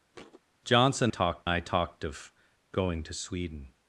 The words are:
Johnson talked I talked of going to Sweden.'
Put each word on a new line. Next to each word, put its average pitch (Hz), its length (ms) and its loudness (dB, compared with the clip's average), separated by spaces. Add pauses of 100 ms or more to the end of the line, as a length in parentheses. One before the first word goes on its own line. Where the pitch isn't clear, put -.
(640)
Johnson 123 480 4
talked 87 440 0
I 87 160 0
talked 87 440 -4
of - 280 -10 (400)
going 87 320 -2
to 87 100 -14
Sweden.' 78 560 -8 (180)